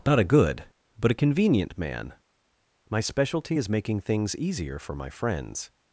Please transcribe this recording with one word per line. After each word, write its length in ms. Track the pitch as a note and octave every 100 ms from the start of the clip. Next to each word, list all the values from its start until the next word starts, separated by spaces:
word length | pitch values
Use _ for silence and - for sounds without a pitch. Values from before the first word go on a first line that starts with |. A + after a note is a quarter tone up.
"Not 140 | - C#3
a 60 |
good, 400 | F2+ D3 E2 C2 - _ _ -
but 120 | A#2
a 100 | A#2
convenient 560 | D3 C#3+ G#3+ A#2 - -
man. 360 | D#2 A#1+ A#1+ - _ _ _ _ _ _ _
My 120 | A2
specialty 580 | - - C#3 E3 - D#3+
is 120 | G2+
making 320 | G#2+ G#2+ G#2
things 360 | - G#2+ G#2 -
easier 420 | F3 D#3 D2 C#2
for 160 | -
my 140 | C#2+ C2+
friends." 640 | - A#2 E2 A#1 G#1+ - _ _